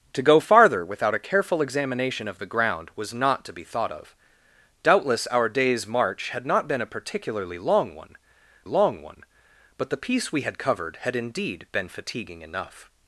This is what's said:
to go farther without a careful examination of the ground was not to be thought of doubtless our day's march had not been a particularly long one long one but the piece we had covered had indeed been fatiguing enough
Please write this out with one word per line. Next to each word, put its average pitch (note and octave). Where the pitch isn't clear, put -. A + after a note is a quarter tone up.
to C#3
go D3+
farther D#3+
without G#2
a G#2
careful F#3+
examination C3
of F#2
the G2+
ground F#2+
was G#2+
not C3
to -
be E2
thought G#2+
of -
doubtless D3+
our A#2+
day's B2
march G#2
had B2
not E3
been C#3
a G#2+
particularly G#2
long C3
one -
long A2+
one D#2
but -
the C#3
piece -
we D3
had A2+
covered F2
had B2
indeed A#2+
been F#2+
fatiguing F#2
enough E2